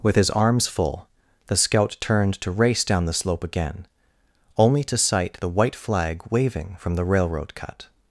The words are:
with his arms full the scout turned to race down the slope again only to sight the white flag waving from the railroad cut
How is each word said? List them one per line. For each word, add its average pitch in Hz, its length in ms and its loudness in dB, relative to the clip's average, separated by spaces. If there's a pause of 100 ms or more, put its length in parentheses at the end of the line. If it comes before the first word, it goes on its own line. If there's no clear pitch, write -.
with 104 120 2
his 101 160 4
arms 117 340 2
full - 420 -4 (380)
the 101 100 -2
scout 104 440 2
turned 101 420 0
to 92 100 -6
race 113 320 2
down 90 220 2
the 82 80 -2
slope 87 300 -2
again 82 420 -6 (720)
only 135 280 4
to 127 120 -4
sight - 440 0
the 90 80 -2
white 107 260 0
flag 85 560 -4
waving 104 480 -2
from 87 160 -2
the 87 100 0
railroad 87 480 0
cut - 340 -14 (220)